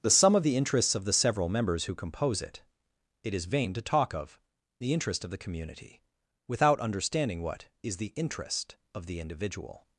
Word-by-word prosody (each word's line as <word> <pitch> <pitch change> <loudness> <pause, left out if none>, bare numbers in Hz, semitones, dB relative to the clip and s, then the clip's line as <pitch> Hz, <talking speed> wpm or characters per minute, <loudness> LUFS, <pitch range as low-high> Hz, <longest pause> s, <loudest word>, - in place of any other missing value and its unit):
The - - +2
sum 195 +2 +10
of 200 -5 +4
the 145 -4 +3
interests 130 -4 +3
of 100 - -4
the 100 - -3
several 100 -5 +4
members 90 -6 0
who 95 - -5
compose 95 - -2
it. - - -12 0.6
It 110 - -6
is 90 -3 -2
vain 115 0 -1
to 115 - -5
talk 145 -2 +2
of 75 -1 -9 0.4
the 130 +5 -1
interest 110 - -1
of - - -11
the - - -8
community, 80 -2 -11 0.4
without 145 +4 +5
understanding 110 - -1
what 85 - -7 0.2
is 110 -6 -4
the 105 -2 -7
interest 155 -1 -4 0.2
of 85 - -10
the 90 -2 -7
individual. 85 +4 -8
110 Hz, 190 wpm, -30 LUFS, 90-135 Hz, 0.6 s, sum